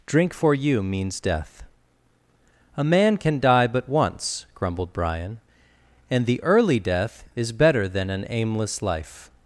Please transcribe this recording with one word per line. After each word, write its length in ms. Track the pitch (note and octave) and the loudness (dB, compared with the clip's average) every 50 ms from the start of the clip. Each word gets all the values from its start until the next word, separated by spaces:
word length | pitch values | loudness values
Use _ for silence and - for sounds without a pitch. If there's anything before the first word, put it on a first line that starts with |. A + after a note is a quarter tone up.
| _ | _
Drink 280 | - - D#3 F3+ F3 | 2 2 2 2 2
for 220 | - - - D#3 C#3+ | -2 0 2 2 2
you 280 | C3+ C#3 D3 C3+ A2 F#2+ | 2 2 0 0 2 0
means 360 | F#2+ G2 F#2+ F#2+ F#2+ F#2+ | 0 -2 -2 -2 -4 -6
death.' 460 | - - G2 E2 D#2 D2+ - - - - - _ _ _ _ _ _ _ _ _ _ _ _ _ _ _ _ _ _ _ _ _ | -4 -2 -2 -2 -2 -4 -10 -16 -20 -20 -20 _ _ _ _ _ _ _ _ _ _ _ _ _ _ _ _ _ _ _ _ _
'A 80 | - C#3+ | -2 0
man 320 | D3+ E3+ F#3 G#3 A3 G#3+ | 2 4 4 4 4 2
can 220 | G3 - D#3 D3+ C3+ | 2 0 -2 0 2
die 280 | B2+ C3 B2 B2 B2 | 4 4 4 4 4
but 220 | A#2+ A2+ B2+ B2 - | 2 0 -2 -2 0
once,' 580 | C3+ D#3 C3 F2+ - - - - - - - _ _ | 0 0 0 0 -2 -6 -10 -8 -8 -10 -14 _ _
grumbled 380 | - G2+ F#2 F2 F2 F2+ F2 | -4 -4 -4 -2 -4 -6 -6
Brian; 460 | _ - E2+ E2 E2 E2 E2+ F#2+ A2+ A2+ _ _ _ _ _ _ _ _ _ _ _ _ _ _ | _ -4 -2 -2 -2 -4 -6 -8 -10 -12 _ _ _ _ _ _ _ _ _ _ _ _ _ _
'and 160 | B2+ B2 A#2+ | -2 0 0
the 160 | A2 B2 - | 0 -2 0
early 360 | - E3 F#3+ A3+ A#3+ F#3+ C3+ A2+ | 2 2 4 4 4 4 0 0
death 460 | F#2+ F#2 F2 F2+ G2+ A#2 - - - - _ | 0 0 0 0 -2 -4 -6 -16 -20 -12 _
is 180 | A#2+ A#2 A2+ | -6 -6 -6
better 360 | A2+ A2 D3+ E3 C#3+ A#2 G2 F#2 | 0 4 4 4 4 2 -2 -2
than 220 | F#2 G2 F#2+ F#2+ | -2 -4 -4 -2
an 140 | G2 F#2+ G2 - | -4 -6 -6 -4
aimless 540 | A#2+ A2+ A2+ A2+ A2 G#2+ A2 G2+ - - | -4 -2 -2 -2 -2 -2 -2 -4 -4 -4
life.' 480 | G#2+ G2 E2+ D#2+ D#2+ - - - - - _ _ _ | -4 -4 -4 -4 -6 -12 -18 -20 -20 -20 _ _ _